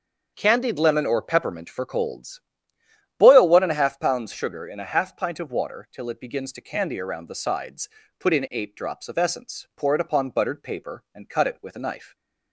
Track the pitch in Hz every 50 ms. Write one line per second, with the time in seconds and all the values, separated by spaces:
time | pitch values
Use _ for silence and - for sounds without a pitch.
0 | _ _ _ _ _ _ _ - - 208 226 247 226 247 185 147 156 160 151 151
1 | 147 113 117 110 - - 160 165 139 107 90 82 82 - - - 127 - - 113
2 | 90 73 62 60 60 - - - _ _ _ _ _ _ _ _ _ _ _ _
3 | _ _ _ _ 190 240 285 262 196 160 170 185 190 175 151 151 143 139 - _
4 | 165 143 131 123 113 104 - - - 117 82 82 85 85 101 101 98 92 - 165
5 | 185 180 _ - 190 175 170 - 170 135 123 113 82 - - - 104 _ - -
6 | 123 120 117 _ - 120 123 139 135 127 - - _ - - 208 196 160 127 95
7 | 92 95 87 82 85 - 95 - - - 98 73 67 67 71 - - - _ -
8 | _ _ _ _ - 180 170 139 135 - - 117 107 101 _ - 98 80 73 _
9 | - - 117 165 175 170 - - - - - - - _ _ - - 139 147 156
10 | 170 - 156 139 131 131 - 117 107 120 147 147 _ 127 107 82 _ - 87 117
11 | _ _ _ 104 101 _ - 160 139 98 - _ - 92 - 117 131 127 - -
12 | - - _ _ _ _ _ _ _ _